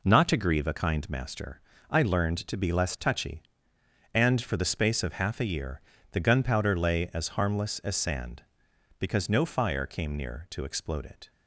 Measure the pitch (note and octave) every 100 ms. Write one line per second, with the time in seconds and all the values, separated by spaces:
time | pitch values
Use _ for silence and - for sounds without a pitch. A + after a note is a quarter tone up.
0 | F#2+ A#2+ E3+ B2+ F#2 D2+ D2 D2+ E2 D#2
1 | C#2+ C2 B1+ - C2+ - _ - _ D#3+
2 | A#2+ F2+ E2 F2 - G#2 F2+ F2 F2+ -
3 | - A#2+ - D2+ _ _ _ _ _ _
4 | _ A2 A#2+ B2+ - F2+ F2+ - A2 A2
5 | F2 - G2 - A2+ D#2+ C2+ C2 _ _
6 | _ G2 F2+ B2+ B2 A2 G#2 F2+ E2+ E2+
7 | E2+ E2+ - - G2+ G#2 G#2+ - G2+ G2+
8 | - C#2 A#1+ B1 _ _ _ _ _ _
9 | F#2+ G#2 F#2 G#2+ E3 - A2 C#2 C2+ -
10 | D2+ D2 B1+ A#1+ E2 - C2+ - - D2+
11 | B1+ - - _